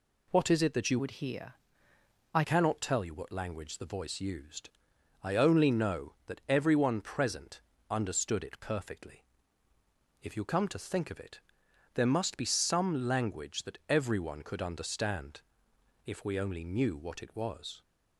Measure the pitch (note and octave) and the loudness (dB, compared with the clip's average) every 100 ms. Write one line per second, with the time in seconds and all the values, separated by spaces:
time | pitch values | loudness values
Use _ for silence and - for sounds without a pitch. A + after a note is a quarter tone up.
0 | _ _ _ F3+ - E3 D#3 B2+ - B2+ | _ _ _ 2 6 4 4 2 2 0
1 | C3+ - C3+ A2+ - - _ _ _ _ | 0 -6 -6 -6 -10 -18 _ _ _ _
2 | _ _ _ D#3+ D3+ E3+ D#3+ - - B2+ | _ _ _ 0 4 4 4 2 0 0
3 | F2 D#2+ - F#2 F2+ D#2+ D2+ - F2+ G2 | 0 -8 -6 -4 -4 -6 -10 -10 -8 -6
4 | D#2+ - G2 E2+ D2 - - _ _ _ | -6 -4 -4 -6 -10 -16 -18 _ _ _
5 | _ _ F#2 G2+ D3+ D#3+ D3 A#2 A2 E2 | _ _ -2 4 6 8 6 4 2 0
6 | D2 _ - - - C#3+ D3+ D3+ C#3 A2 | -6 _ -12 -12 0 2 4 4 4 0
7 | - - C3 D2+ C#2 - _ _ _ G#2+ | -4 -2 -2 -2 -14 -20 _ _ _ -2
8 | G2 - - G#2 D2+ - - G#2+ - - | 0 -2 0 -2 -2 -12 -4 -4 -4 -14
9 | - - _ _ _ _ _ _ _ _ | -14 -20 _ _ _ _ _ _ _ _
10 | _ _ G#2 A2 G2 E3+ G3+ - - F#3 | _ _ -8 -6 0 0 0 -6 -4 -4
11 | - - - - _ _ _ _ _ - | -2 -10 -14 -20 _ _ _ _ _ 2
12 | B2 D3+ F#3+ - A#2 - - E3+ F#3 D3+ | 4 4 0 -4 -2 0 2 2 2 0
13 | B2 C3 A#2 D#2 D2 - - - - D3+ | 0 2 0 -4 -10 -10 -10 -14 2 2
14 | B2+ G#2 D#2+ D2+ C#2+ G2+ F2 E2+ - - | 4 0 0 -8 -8 -6 -4 -4 -6 -2
15 | G#2+ F#2+ C#2 - _ _ _ _ _ _ | -2 -2 -6 -16 _ _ _ _ _ _
16 | - G#2 G#2 G2 G2 E2+ E2+ G2 C3+ D2 | -10 -6 -2 -2 -2 -4 -4 0 0 0
17 | E2 D2 - A2 A2+ D2+ - - _ _ | -8 -10 -12 -6 -6 -6 -14 -14 _ _
18 | _ | _